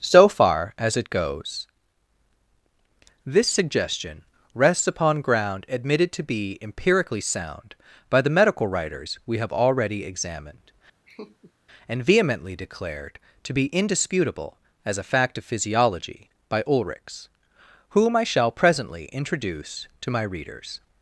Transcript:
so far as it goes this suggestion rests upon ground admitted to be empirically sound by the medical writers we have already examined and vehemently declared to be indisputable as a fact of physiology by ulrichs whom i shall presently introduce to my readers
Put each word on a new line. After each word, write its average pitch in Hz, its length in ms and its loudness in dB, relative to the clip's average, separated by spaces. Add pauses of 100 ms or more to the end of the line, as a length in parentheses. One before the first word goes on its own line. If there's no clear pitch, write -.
so 185 240 10
far 87 520 2
as 113 180 0
it 117 140 -4
goes 78 560 -4 (1600)
this 170 240 2
suggestion 95 760 -4 (300)
rests 147 340 4
upon 156 320 2
ground 104 480 -2
admitted 143 460 0
to 170 100 -8
be 104 380 -4
empirically 170 580 -2
sound - 560 -8 (340)
by 127 120 4
the 135 80 0
medical 185 360 4
writers 78 600 -6
we 113 140 -2
have 113 120 -4
already 113 540 0
examined 82 680 -12 (1160)
and 120 180 -6
vehemently 123 500 2
declared 80 640 -10 (240)
to - 120 -10
be 139 200 0
indisputable 175 840 -2 (260)
as 101 140 -4
a - 100 -12
fact 127 300 2
of - 60 -16
physiology 107 840 -2 (180)
by 110 200 -2
ulrichs - 600 -4 (600)
whom 214 260 2
i 135 60 2
shall 117 300 0
presently 120 540 0
introduce 113 840 -6 (140)
to 127 100 -6
my 117 100 -2
readers 87 580 -10 (220)